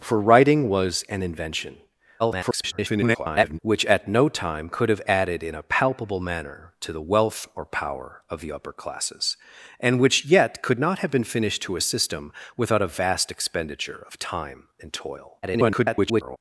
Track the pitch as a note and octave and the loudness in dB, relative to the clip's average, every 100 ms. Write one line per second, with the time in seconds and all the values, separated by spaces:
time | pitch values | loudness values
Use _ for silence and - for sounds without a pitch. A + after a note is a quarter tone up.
0 | - A2 G#2 A#2+ C#3 D3+ B2+ G2 F#2 F2 | 0 2 8 8 10 6 4 2 2 -2
1 | - G2+ F#2 D#2+ D#2+ D#2 D2+ D2 _ _ | -6 -4 -4 -4 -6 -6 -8 -16 _ _
2 | _ _ A#2 F#2 F#2 - - - G2+ G#2+ | _ _ 0 0 -2 -2 -4 -6 -2 2
3 | A#2 A2+ E2 D2+ - D#2+ A2 G#2 A2 G2 | 2 2 0 0 0 -2 -2 0 4 2
4 | - A2 D3 - F2+ D#2 D#2+ - A2+ G#2 | 4 2 2 0 -6 -6 -8 -2 0 0
5 | - F#2+ F#2 E2+ E2 D#2+ - - C3 B2 | 0 0 0 -4 -6 -10 -4 0 0 -2
6 | A2 F#2+ F2+ E2+ C#2+ C#2 E2+ _ - D#2+ | -6 -4 -4 -6 -8 -16 -20 _ -10 -8
7 | D#2 G#2 A2 - - - D2+ - D2 C2+ | 2 2 2 -2 -12 -12 -8 -6 -6 -8
8 | C2 - _ D#2+ D#2 D2 D2+ - - C#2+ | -12 -20 _ -10 -10 -10 -12 -12 -12 -8
9 | - - - - - - - - B2 B2 | -8 -4 -6 -6 -16 -20 -20 -2 0 4
10 | C3 - C#3 F#3 B2+ - - A#2 D#3 F#3 | 4 4 4 4 4 -2 -2 0 0 0
11 | F3 C#3 A2+ A#2+ G#2+ - - E2+ - A#2 | 0 0 0 0 -2 -2 -6 -4 -2 -2
12 | - D#2 D2 - - - A2+ G#2+ F#2+ - | -2 -4 -10 -18 -14 -4 0 2 2 0
13 | F#2 F2+ - - - F2 D#2 C#2+ - - | 0 0 -2 -4 -4 -4 -6 -8 -10 -10
14 | - - - F2 D2 C2+ _ _ D2+ - | -18 -12 -8 -6 -8 -14 _ _ -14 -12
15 | - C#2 - _ F#2+ G2 A#2 G#2 A2+ A2+ | -10 -12 -16 _ -4 2 2 2 0 2
16 | F#2+ A2+ - - | 2 0 -2 -14